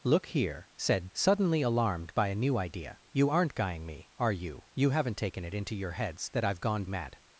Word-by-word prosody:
"Look - - +4
here," - - -1
said 95 -1 +1
Suddenly 185 - +4
alarmed 115 - +1
by 105 - +3
a 100 - -2
new 125 +4 +2
idea, 90 -5 -6
"you 140 +1 +4
aren't 165 -1 +3
guying 85 -4 -3
me, 80 -3 -13
are 115 -3 +3
you? 90 -5 -7
you 140 +1 +4
haven't 130 -6 +1
taken 95 -4 -4
it 85 - -8
into 105 +1 -4
your 95 -3 -4
heads - - -4
that - - 0
I've 100 -3 0
gone 105 -3 0
mad?" 90 -8 -6
105 Hz, 210 wpm, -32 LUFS, 90-130 Hz, -, Look